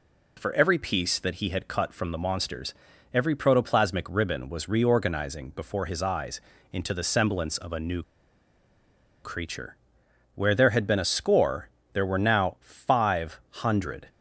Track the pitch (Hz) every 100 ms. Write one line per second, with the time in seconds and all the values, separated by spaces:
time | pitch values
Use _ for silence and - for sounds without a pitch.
0 | _ _ _ - 107 - 156 175 - 98
1 | 87 - 92 87 98 92 - - 90 -
2 | 85 82 90 92 - 64 65 - _ -
3 | _ 123 147 143 139 127 117 113 104 90
4 | 78 92 101 73 64 80 - 110 120 120
5 | 92 78 73 76 67 78 82 101 85 85
6 | 95 85 64 - - - _ 95 - 90
7 | 85 120 107 92 80 - 87 82 80 87
8 | - _ _ _ _ _ _ _ _ _
9 | _ _ - - 85 - 60 - _ _
10 | _ _ _ - 101 101 131 113 101 101
11 | 90 - - 196 76 69 - _ _ 98
12 | 95 95 107 110 92 - - - - 120
13 | 107 87 82 - _ - 117 104 80 -
14 | - _